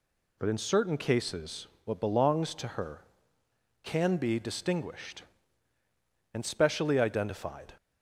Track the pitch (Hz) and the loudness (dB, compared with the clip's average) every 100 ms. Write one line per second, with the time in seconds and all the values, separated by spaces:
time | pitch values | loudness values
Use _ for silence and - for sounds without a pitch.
0 | _ _ _ _ 101 107 - 196 196 147 | _ _ _ _ -2 -2 2 2 2 -2
1 | - 120 - 87 95 - - _ - 104 | 2 2 2 -8 -8 -12 -14 _ -8 -2
2 | 107 113 139 156 160 - 120 - 82 73 | 2 4 4 4 -2 -6 -8 -6 -8 -10
3 | _ _ _ _ _ _ _ _ - 160 | _ _ _ _ _ _ _ _ -4 0
4 | 180 180 123 113 113 - - 175 104 - | 2 2 2 0 -2 -4 -2 -2 -4 -12
5 | - - - _ _ _ _ _ _ _ | -14 -16 -20 _ _ _ _ _ _ _
6 | _ _ _ 113 - - 151 - 151 135 | _ _ _ -8 -8 2 2 4 2 4
7 | 113 104 104 - 85 71 - - _ _ | 4 2 -2 -4 -8 -10 -18 -20 _ _